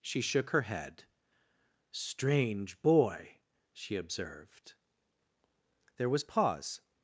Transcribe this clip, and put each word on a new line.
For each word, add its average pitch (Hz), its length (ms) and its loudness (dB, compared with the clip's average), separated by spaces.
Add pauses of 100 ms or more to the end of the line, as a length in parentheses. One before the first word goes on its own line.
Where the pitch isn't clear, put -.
She - 200 -4
shook 131 280 0
her 151 120 2
head. 92 420 -8 (880)
"Strange 120 880 -2
boy!" 131 560 4 (360)
she - 220 -8
observed. 80 800 -10 (1200)
There 123 120 0
was 139 140 0
pause. 107 600 -2 (220)